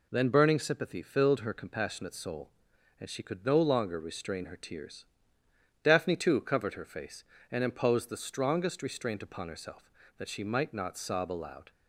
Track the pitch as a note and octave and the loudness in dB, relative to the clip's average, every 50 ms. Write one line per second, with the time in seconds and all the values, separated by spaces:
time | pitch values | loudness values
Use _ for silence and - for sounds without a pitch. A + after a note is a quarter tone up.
0 | _ _ - A#2+ C3 B2 A2 C#3+ D3+ D#3 D#3 D3 - - D3 - C3+ - - F2+ | _ _ 0 2 2 6 8 8 8 8 6 2 0 -4 -4 -4 -4 -6 -6 -10
1 | D#2+ - - C#3 C#3 C#3 C#3+ A#2+ G#2+ A2+ - - - F#2 - A2+ G#2+ F#2+ - - | -10 -2 2 4 6 6 4 4 0 -6 -6 -6 -10 -8 -4 -2 -2 -2 -4 -8
2 | G2 F2 - - - G2 D#2+ D2+ C2+ _ _ _ _ _ _ _ _ _ _ _ | -10 -10 -10 -8 -8 -8 -8 -8 -10 _ _ _ _ _ _ _ _ _ _ _
3 | - - - - - - A2 F#2 F#2+ B2+ C#3+ D#3+ E3 D3+ C3 A#2+ A2 F#2 E2+ E2 | -12 -10 -10 -10 -8 -8 -10 -4 0 4 6 6 6 6 4 2 2 0 -4 -6
4 | D#2+ E2 - - - - G2 F#2 F2+ - F2+ - - - F2+ D#2 C#2+ - - - | -6 -6 -10 -8 -6 -4 -4 -4 -6 -8 -10 -14 -12 -10 -10 -10 -10 -12 -14 -20
5 | - _ _ _ _ _ _ _ _ _ _ _ _ _ _ _ _ D3 D#3 E3 | -20 _ _ _ _ _ _ _ _ _ _ _ _ _ _ _ _ 6 6 6
6 | - F#3 E3+ - - F#3 D3+ G#2+ - - C#3+ B2+ G#2 F#2+ - - D#2+ - - E2+ | 6 2 0 2 4 4 4 4 2 0 -2 -2 -2 -4 -6 -8 -14 -10 -10 -10
7 | C#2 - - - - _ - - - _ A#2+ B2 B2+ A#2+ - - - B2 A#2+ A#2 | -10 -10 -14 -20 -20 _ -20 -20 -14 _ -4 -2 -2 -2 -2 2 4 4 4 4
8 | - - G#2+ - - - - - C3+ C3 D#3 F3 F3 F#3 - - - B2 - - | 2 -2 -8 -8 -8 -10 -4 -2 0 2 2 0 0 -2 -4 -6 -8 -8 -8 -6
9 | - A#2+ G#2+ F#2+ G#2 - - - F2+ E2+ D#2 - - - - - _ _ _ _ | -4 -4 -4 -4 -8 -10 -8 -8 -8 -8 -10 -10 -12 -14 -14 -14 _ _ _ _
10 | - - _ _ G2 - - - G2+ G#2 A#2 B2+ D3+ - - G#2 F#2 F2+ - - | -20 -20 _ _ -10 -10 -8 -6 -4 -2 0 0 -2 -2 -4 -6 -6 -4 -6 -8
11 | - - G#2 F#2 F#2 E2 F#2 E2+ D#2+ C#2+ C2+ C2+ C#2+ - _ _ _ | -6 -4 -2 -2 -2 -2 -4 -6 -6 -8 -12 -16 -18 -20 _ _ _